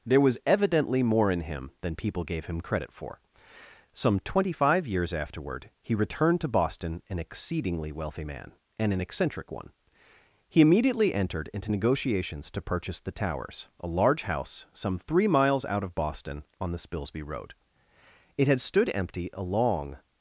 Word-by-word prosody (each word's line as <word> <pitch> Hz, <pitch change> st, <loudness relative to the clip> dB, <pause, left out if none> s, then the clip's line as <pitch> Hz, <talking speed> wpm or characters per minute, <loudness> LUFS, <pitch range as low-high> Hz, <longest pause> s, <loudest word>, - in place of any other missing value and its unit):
There 130 Hz, +3 st, +6 dB
was 130 Hz, -3 st, +4 dB
evidently 160 Hz, -, +4 dB
more 110 Hz, -3 st, +4 dB
in 90 Hz, -2 st, 0 dB
him 70 Hz, -5 st, -8 dB
than 85 Hz, -3 st, -4 dB
people 90 Hz, -1 st, -4 dB
gave 85 Hz, -2 st, -6 dB
him 85 Hz, -1 st, -5 dB
credit -, -, -3 dB
for. -, -, -13 dB, 0.7 s
Some 100 Hz, -2 st, +3 dB
twenty 190 Hz, -, 0 dB
five 150 Hz, +2 st, +3 dB
years 90 Hz, -4 st, -1 dB
afterward 75 Hz, -3 st, -7 dB
he 115 Hz, -, -2 dB
returned 155 Hz, +11 st, +2 dB
to 160 Hz, -, -1 dB
Boston 85 Hz, -, -1 dB
an 95 Hz, -, -5 dB
exceedingly 85 Hz, -, -2 dB
wealthy 75 Hz, +1 st, -7 dB
man, 70 Hz, -4 st, -10 dB, 0.3 s
and 110 Hz, -2 st, +1 dB
an 95 Hz, -, -1 dB
eccentric 90 Hz, -, -2 dB
one. -, -, -11 dB, 0.8 s
He 160 Hz, -, +6 dB
immediately 215 Hz, +7 st, +6 dB
entered 90 Hz, -6 st, -3 dB
into 105 Hz, +1 st, -4 dB
negotiations 100 Hz, -, 0 dB
to -, -, -6 dB
purchase -, -, -4 dB
the -, -, -8 dB
Towers, -, -, -5 dB
a 85 Hz, -, -8 dB
large 85 Hz, -, +3 dB
house -, -, -3 dB
some 95 Hz, -3 st, -3 dB
three 175 Hz, -, +3 dB
miles 140 Hz, -5 st, +4 dB
out 100 Hz, -5 st, -2 dB
of 90 Hz, -2 st, -8 dB
Boston 75 Hz, -1 st, -4 dB, 0.2 s
on 90 Hz, -2 st, -3 dB
the 85 Hz, -, -5 dB
Spilsby 75 Hz, +1 st, -7 dB
Road. 75 Hz, -3 st, -10 dB, 0.8 s
It 140 Hz, -, +4 dB
had 135 Hz, -3 st, +5 dB
stood 195 Hz, -, +3 dB
empty 90 Hz, -2 st, -5 dB
a 95 Hz, -, -9 dB
long 95 Hz, -, 0 dB
100 Hz, 170 wpm, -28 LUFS, 85-135 Hz, 0.8 s, There